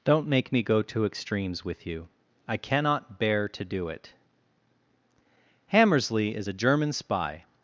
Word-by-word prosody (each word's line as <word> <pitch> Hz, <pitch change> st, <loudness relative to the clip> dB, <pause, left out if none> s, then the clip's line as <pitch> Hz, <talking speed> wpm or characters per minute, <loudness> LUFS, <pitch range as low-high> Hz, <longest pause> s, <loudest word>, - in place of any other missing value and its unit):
Don't 150 Hz, +1 st, +4 dB
make 130 Hz, -3 st, +1 dB
me 125 Hz, -3 st, +2 dB
go 110 Hz, +1 st, +3 dB
to 110 Hz, -1 st, -2 dB
extremes 95 Hz, -4 st, -4 dB
with 85 Hz, -, -8 dB
you. 85 Hz, -1 st, -8 dB, 0.4 s
I -, -, -2 dB
cannot 145 Hz, -6 st, 0 dB
bear 105 Hz, -2 st, +1 dB
to 100 Hz, -, -9 dB
do 90 Hz, -2 st, -5 dB
it. 80 Hz, -, -12 dB, 1.6 s
Hammersley 115 Hz, -, +4 dB
is 100 Hz, -1 st, -6 dB
a 100 Hz, -, -4 dB
German 140 Hz, +9 st, +2 dB
spy. -, -, -4 dB
110 Hz, 150 wpm, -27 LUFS, 100-140 Hz, 1.6 s, Don't